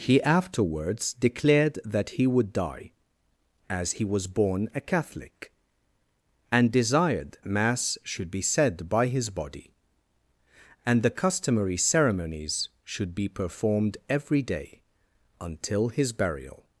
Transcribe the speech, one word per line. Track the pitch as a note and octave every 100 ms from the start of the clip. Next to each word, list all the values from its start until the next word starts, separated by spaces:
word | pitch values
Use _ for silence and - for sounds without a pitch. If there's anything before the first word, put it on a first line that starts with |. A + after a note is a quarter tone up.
He | - C3+
afterwards | D3 F3 F3+ - F#2 D#2 D#2+ A2 -
declared | - A#2+ - D3 D3 D3+ -
that | G#2+ G#2+ G2+ -
he |
would | C3 B2+ G2+
die, | G2+ E2 B1+ - _ _ _ _ _ _ _ _
as | F#2 F2+
he | -
was | G#2 G2+
born | F#2 G2+ G2+ F#2 A2
a | C#3
Catholic, | - F3+ - - - _ - _ _ _ _ _ _ _ _ _ _
and | A#2+ A#2+
desired | B2 A#2 C#3 F3 F#2+ C#2+ -
mass | - G2+ A2 B2 - -
should | - - E2+
be | G2
said | - - F#2+ E2 E2+
by | G#2+ B2
his | C3 A2
body, | F#2 D2 - - _ _ _ _ _ _ _ _ - - _
and | A#2+ A#2+
the | A#2
customary | - F#3 - - A2+ G2 F2+
ceremonies | - E3 C#3 F#2+ E2 D#2+ D2+ - - _
should | - - F#2+
be | F2+ G2
performed | - F#2 - A2 G#2+ G#2+ - -
every | C#3+ - D3
day | A#2+ E2+ C#2+ - _ _ _ _ _ _
until | F2 D#2 - G#2 A#2
his | C3 C3+
burial. | A2+ F#2 C#2+ C2 - _ _